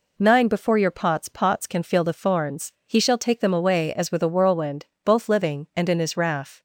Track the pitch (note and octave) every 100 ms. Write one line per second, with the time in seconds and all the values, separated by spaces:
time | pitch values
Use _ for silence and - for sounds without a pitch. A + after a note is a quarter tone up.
0 | _ _ G3+ B3 A#3+ G3+ - A3 F#3+ -
1 | F#3 D#3 - - F#3 G#3 - F3 E3 F3+
2 | E3+ - G3 F3+ D3 C#3 - _ _ A3+
3 | - B3 - A#3 G3+ F3 F#3 F3+ D#3 -
4 | F3 E3+ E3 F3+ F#3+ E3+ D3 C#3+ - _
5 | - A3+ - G#3+ E3+ C#3+ D3 - F3 E3+
6 | D#3+ - E3+ D3 C3+ -